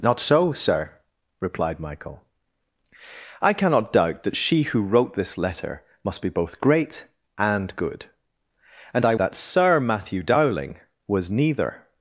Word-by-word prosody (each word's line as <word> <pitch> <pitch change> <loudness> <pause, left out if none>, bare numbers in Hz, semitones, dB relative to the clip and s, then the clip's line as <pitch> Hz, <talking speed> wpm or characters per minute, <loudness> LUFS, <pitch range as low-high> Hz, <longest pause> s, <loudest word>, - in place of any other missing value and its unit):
Not 120 +1 +1
so, 160 +4 +4
sir," 140 - +3 0.5
replied 80 -1 -5
Michael," 75 -2 -13 1.2
I 200 - +4
cannot 180 - 0
doubt - - +1
that - - -2
she 160 -2 +4
who 125 -6 -1
wrote 120 +5 +1
this - - -1
letter, - - -6 0.2
must - - -3
be - - -4
both 85 +1 -5
great 150 +3 +1 0.3
and 100 -2 -2
good, - - -7 0.9
and 125 0 +1
I 115 -1 +4
that 95 -4 -1
Sir 180 -3 +5
Matthew 105 -6 -4
Dowling 70 -3 0 0.3
was 95 -3 -2
neither. 145 +8 -2
115 Hz, 140 wpm, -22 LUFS, 95-150 Hz, 1.2 s, Sir